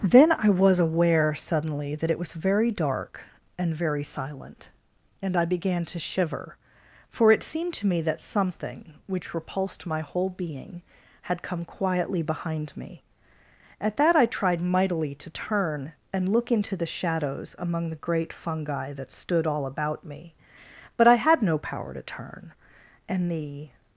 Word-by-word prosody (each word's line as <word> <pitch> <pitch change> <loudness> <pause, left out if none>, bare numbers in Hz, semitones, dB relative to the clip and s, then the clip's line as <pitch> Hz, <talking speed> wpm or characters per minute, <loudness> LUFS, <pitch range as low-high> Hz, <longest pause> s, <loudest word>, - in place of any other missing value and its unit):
Then 255 - +9
I 215 -10 +4
was 190 -1 +6
aware 165 -2 +4
suddenly 150 -3 -2
that 160 +2 -2
it 165 - +1
was 175 -1 -6
very 200 +7 +2
dark 150 -9 -3 0.4
and 170 -3 -1
very 150 -3 -1
silent, 145 -1 -8 0.5
and 190 -2 -2
I 170 - +4
began 175 0 -1
to 170 - -5
shiver; 170 +1 -2 0.5
for 220 -2 +6
it 220 - +4
seemed 335 +2 -2
to 205 - -3
me 175 -4 +2
that 155 -1 -1
something 185 -5 -3
which 185 -3 -5
repulsed 180 +3 -4
my 155 -1 -2
whole 180 +5 -2
being 175 0 -8 0.4
had 180 -1 -3
come 175 -2 -5
quietly 180 0 -1
behind 155 -1 -4
me. - - -11 0.8
At 215 0 -1
that 310 +4 +6
I 285 -7 +7
tried 180 -6 0
mightily 180 -5 +1
to 150 - -8
turn 160 -7 -2 0.2
and 190 0 0
look 240 +2 +2
into 205 -3 +1
the 170 -2 -2
shadows 160 -5 -3
among 170 -1 -2
the 160 - -6
great 165 +1 -2
fungi 150 -4 -5
that 135 -2 -10
stood 165 +2 0
all 150 -2 -1
about 150 +3 -4
me; 160 +2 -13 0.6
but 235 -1 +8
I 240 - +10
had 320 +3 +5
no 165 -7 +3
power 70 - -7
to 65 - -9
turn. - - -12 0.5
And 180 -2 -1
the 150 -3 -6
170 Hz, 165 wpm, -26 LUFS, 155-190 Hz, 0.8 s, I